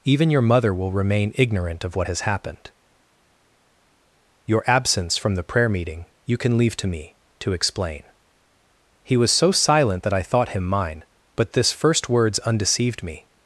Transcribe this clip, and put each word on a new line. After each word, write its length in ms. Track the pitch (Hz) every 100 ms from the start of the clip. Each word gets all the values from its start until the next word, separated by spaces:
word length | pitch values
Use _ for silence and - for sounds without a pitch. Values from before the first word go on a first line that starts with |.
Even 280 | - 139 160
your 100 | 147
mother 320 | 113 123 110
will 180 | 92 95
remain 400 | 98 98 104 104
ignorant 480 | - 127 101 87 82
of 120 | 92
what 120 | 95
has 160 | 87 87
happened. 500 | 107 98 - 73 - _ _ _ _ _ _ _ _ _ _ _ _ _ _ _ _ _ -
Your 180 | 110 -
absence 500 | 127 123 - 85 -
from 200 | 110 92
the 80 |
prayer 240 | - 120 117
meeting 380 | 98 82 80 87 _ -
you 100 | 120
can 220 | 123 117
leave 180 | 117 -
to 80 | 98
me 300 | 80 73 _ _ _
to 140 | -
explain." 500 | 90 - - 87 73 - _ _ _ _ _ _ _ _ _
He 140 | - 123
was 140 | 117
so 220 | - 170
silent 540 | 196 - 151 127 92
that 100 | 101
I 80 | 95
thought 340 | 92 123 117 101
him 100 | 90
mine, 380 | 98 85 80 - _ _ -
but 160 | 113
this 220 | - 120
first 340 | - 156 160 -
words 320 | 120 110 101
undeceived 640 | - 110 101 - 123 113
me. 220 | 87 76 _ _